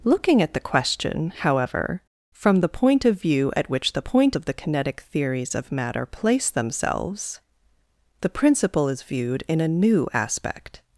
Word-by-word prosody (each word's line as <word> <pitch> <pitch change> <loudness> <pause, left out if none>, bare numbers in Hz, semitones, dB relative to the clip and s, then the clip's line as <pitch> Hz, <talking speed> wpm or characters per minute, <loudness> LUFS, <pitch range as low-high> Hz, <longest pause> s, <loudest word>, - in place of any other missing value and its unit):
Looking 315 - +5
at 155 - -1
the - - -2
question, 145 +4 -1
however, 140 +4 -1 0.3
from 200 -3 +3
the 175 - +2
point 265 - +3
of 220 -6 +3
view 135 -4 +1
at - - -1
which 130 0 0
the - - -3
point 270 +1 +3
of - - -6
the 135 - -3
kinetic 140 -2 -3
theories 130 -4 -2
of - - -6
matter 130 -3 -3
place 240 +4 +1
themselves, 125 - -3 0.8
the - - 0
principle 205 - +2
is 135 0 -5
viewed 130 0 -4
in 160 0 +1
a 160 - +1
new 190 +7 +3
aspect. - - -4
160 Hz, 165 wpm, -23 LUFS, 135-220 Hz, 0.8 s, Looking